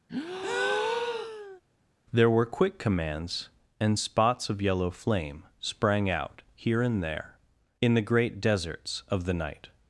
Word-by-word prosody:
There 115 0 +7
were 115 +1 +5
quick 190 +10 0
commands, 85 -4 -2 0.3
and 105 0 +3
spots 120 +3 +2
of 100 -2 -3
yellow 90 -2 +1
flame 85 -6 -3
sprang 105 -2 +1
out 85 -3 -3
here 115 0 0
and 115 -6 +1
there 80 -2 -6 0.4
in 120 -1 +5
the 115 - +5
great 115 -1 +2
deserts 95 -7 -1
of 95 -3 -2
the 95 - 0
night. 80 -4 -6
105 Hz, 125 wpm, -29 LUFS, 90-115 Hz, 0.4 s, There